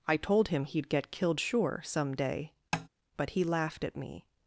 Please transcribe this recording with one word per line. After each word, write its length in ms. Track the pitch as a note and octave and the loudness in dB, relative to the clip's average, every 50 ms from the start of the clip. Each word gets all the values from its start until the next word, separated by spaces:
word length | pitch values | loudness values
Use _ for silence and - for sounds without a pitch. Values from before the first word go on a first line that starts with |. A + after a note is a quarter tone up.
| _ | _
I 100 | - D#3 | 0 0
told 300 | D#3 - - G3+ A3 G#3+ | 0 2 4 4 4 6
him 180 | - F3 C#3 C#3 | 4 2 0 0
he'd 240 | - - D#3+ C#3+ - | 0 -2 -4 0 2
get 220 | - C#3+ - - | 0 0 0 -2
killed 280 | - - F#3+ E3+ E3 - | -4 0 2 2 2 0
sure 420 | - - - A#3+ F#3+ C#3+ - - - | 0 0 2 2 2 2 0 -4 -8
some 320 | - - D#3+ C#3+ C#3 C3+ | -4 -2 -2 -2 0 -2
day, 380 | C3+ C#3 C3 - - D#3 - _ _ _ _ - - - - _ _ _ _ _ | -2 -2 -2 -2 -4 -6 -10 _ _ _ _ -4 -4 -4 -12 _ _ _ _ _
but 140 | - D3 - | -4 -4 -2
he 140 | - F#3 F3+ | 0 0 2
laughed 380 | E3 E3+ E3 D#3+ D#3 - - | 2 2 0 0 -2 -2 -4
at 140 | D#3+ - - | -6 -6 -4
me. 300 | C#3+ C3+ B2+ C#3+ E3+ _ _ _ _ _ | -8 -10 -10 -10 -14 _ _ _ _ _